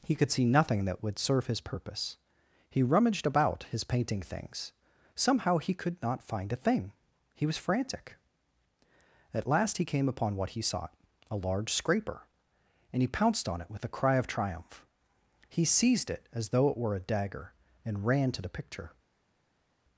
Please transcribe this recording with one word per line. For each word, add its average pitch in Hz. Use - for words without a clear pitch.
He 156
could 143
see 127
nothing 117
that 92
would 104
serve 135
his 113
purpose; -
he -
rummaged 180
about 139
his -
painting 110
things; -
somehow 185
he 180
could -
not 123
find 101
a 127
thing; 185
he -
was 156
frantic. -
At 113
last 180
he 170
came 139
upon 113
what 95
he 113
sought, 82
a 107
large 95
scraper, -
and 127
he 127
pounced 214
on 85
it 82
with 107
a -
cry 135
of 127
triumph. 92
He 170
seized 240
it -
as 113
though 131
it -
were 110
a 95
dagger, 101
and 101
ran 131
to -
the 90
picture. -